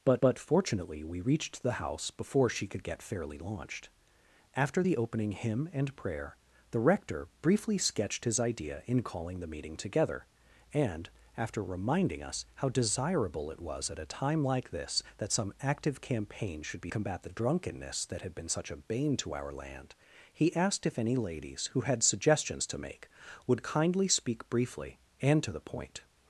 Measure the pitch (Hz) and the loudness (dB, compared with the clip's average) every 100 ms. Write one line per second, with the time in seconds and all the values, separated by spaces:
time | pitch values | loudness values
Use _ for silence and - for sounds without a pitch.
0 | - 127 131 120 - 165 196 104 82 78 | 6 6 6 4 2 2 4 -2 -2 -8
1 | 78 90 101 156 - - 127 104 76 73 | -6 -2 2 2 0 -4 -2 -2 -4 -4
2 | - - - 139 120 - 98 95 - 80 | -6 -8 0 4 4 2 -6 -6 -8 -8
3 | - 98 76 73 87 104 67 - - _ | -6 -6 -6 -8 -8 -8 -8 -12 -16 _
4 | _ _ _ _ _ - 139 - 185 147 | _ _ _ _ _ 0 2 2 2 2
5 | 113 113 107 95 117 110 160 139 139 - | 0 0 -2 0 -2 0 -2 -2 -2 -2
6 | 98 73 71 - _ _ _ 117 123 208 | -6 -4 -8 -12 _ _ _ 4 4 4
7 | - 73 71 _ 156 208 - 202 - - | 0 -8 -8 _ 4 4 4 0 0 0
8 | 101 - 120 113 120 117 73 73 - 123 | -2 0 0 2 0 0 -6 -8 0 0
9 | - 90 85 92 82 78 76 80 101 151 | 0 -6 -6 -6 -8 -8 -10 -8 0 2
10 | 151 65 - _ _ - - 147 127 80 | 2 0 -10 _ _ -20 -4 0 0 -2
11 | 85 - - - 113 - 92 90 104 170 | -10 -16 -14 -6 -4 -2 -4 -2 2 2
12 | 156 71 69 - - - 139 127 113 - | 2 -2 -8 -10 -12 -2 0 2 2 2
13 | 143 180 95 78 76 78 82 69 - 78 | 0 0 0 -2 -6 -6 -8 -6 -6 -6
14 | 78 - 135 160 135 131 - 78 69 - | -8 -2 0 2 2 0 0 -8 0 -2
15 | - - 107 - 101 - 135 143 156 135 | -2 -6 0 0 0 -2 0 2 0 -2
16 | - 117 104 - 104 78 80 87 87 107 | -2 -2 -2 -4 -4 -4 -8 -8 -4 -2
17 | 101 87 85 90 117 170 - 87 67 - | -2 -4 -8 0 2 2 0 -8 -8 -6
18 | - 87 92 85 82 - - 71 - 110 | -6 -6 -6 -8 -6 -6 -6 -12 -4 0
19 | 151 120 87 71 71 69 69 69 65 - | 2 0 -2 -6 -6 -8 -10 -12 -14 -20
20 | - - - - 127 165 190 - - - | -20 -20 -20 2 2 4 2 2 -2 0
21 | 113 127 101 78 69 67 - 135 117 120 | 2 2 0 -4 -8 -8 -2 0 0 2
22 | - 104 - 151 - 69 - 73 71 - | 2 4 4 4 2 -4 -4 -4 -8 -12
23 | - - - - - 120 - 151 165 185 | -18 -20 -18 -8 2 2 2 2 2 2
24 | 196 - - 113 - 120 123 - 69 - | 2 2 2 -4 0 0 0 -4 -10 -12
25 | _ _ 135 156 127 78 - - 65 - | _ _ 4 4 2 -6 -6 -8 -8 -14
26 | _ _ | _ _